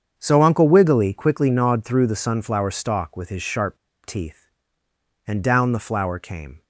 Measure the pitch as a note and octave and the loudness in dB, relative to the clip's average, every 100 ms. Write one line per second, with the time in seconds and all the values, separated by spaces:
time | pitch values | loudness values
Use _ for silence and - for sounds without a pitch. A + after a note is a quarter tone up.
0 | _ _ - D3 D#3 E3+ D#3 F#3 E3+ C3 | _ _ 0 4 4 4 6 6 6 4
1 | G2 G2 D#3 D3 C#3 B2 B2 A#2+ G#2+ B2+ | 2 0 -2 0 0 2 0 -2 0 0
2 | B2 G#2 A#2 A2+ G#2 G#2 G2 - - G2+ | 0 -2 -4 -4 -4 -4 -4 -6 -4 -4
3 | E2 - F2+ F#2 - - G2+ _ _ _ | -6 -12 -10 -10 -8 -4 -6 _ _ _
4 | - G#2+ D#2+ _ _ _ _ _ _ _ | -12 -10 -10 _ _ _ _ _ _ _
5 | _ _ - G#2 F#2 B2 B2 A#2 - G#2+ | _ _ -8 -4 0 2 2 -2 -4 -4
6 | F#2+ F2+ - F2 C#2+ D#2 | -4 -6 -12 -16 -16 -20